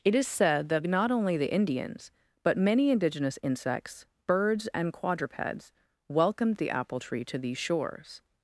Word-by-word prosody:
It 200 +4 +5
is 265 0 +3
said 150 -1 +3
that 160 -1 +1
'not 185 +7 +2
only 200 -8 +2
the 140 0 -1
Indians, 175 -9 -1 0.3
but - - +3
many 220 +9 +4
indigenous 155 - +1
insects, 130 -2 -4 0.2
birds 210 +4 +2
and 170 0 -1
quadrupeds, 175 -4 -4 0.4
welcomed 205 +9 +2
the - - -2
apple 125 0 -3
tree 120 -1 -6
to 140 - -5
these 125 0 -5
shores. 170 +2 -4
170 Hz, 155 wpm, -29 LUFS, 145-210 Hz, 0.4 s, It